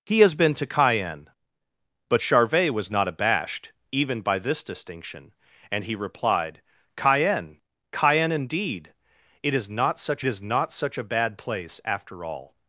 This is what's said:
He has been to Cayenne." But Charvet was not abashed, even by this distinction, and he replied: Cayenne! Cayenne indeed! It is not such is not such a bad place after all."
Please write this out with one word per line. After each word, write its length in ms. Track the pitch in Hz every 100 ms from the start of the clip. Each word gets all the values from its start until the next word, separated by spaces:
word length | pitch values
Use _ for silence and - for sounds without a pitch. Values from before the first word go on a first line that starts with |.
He 140 | - 220
has 160 | 202
been 200 | 156 165
to 100 | 147
Cayenne." 640 | 139 - 135 113 90 76 76 _ _ _ _ _ _ _ _
But 120 | 120
Charvet 500 | - 127 113 160 175
was 200 | 107 92
not 160 | 101 92
abashed, 640 | 80 107 98 78 - - _ _
even 300 | 135 139 117
by 180 | 101 98
this 240 | 110 156
distinction, 720 | - 87 - 85 - 80 71 _ _ _ -
and 140 | 104
he 120 | 101
replied: 680 | 104 101 - 117 92 80 78 _ _ _ -
Cayenne! 640 | 139 139 170 165 80 76 _ _ _
Cayenne 400 | - 147 151 160
indeed! 600 | 156 127 165 202 95 78 _ _ _ _ _
It 100 | 143
is 160 | 135 101
not 300 | 107 139 -
such 260 | - 147
is 160 | 127 98
not 300 | 101 123 160
such 260 | - 143 -
a 100 | 107
bad 300 | 113 117 104
place 420 | - 104 85 -
after 400 | - 101 - 92
all." 320 | 82 73 65 _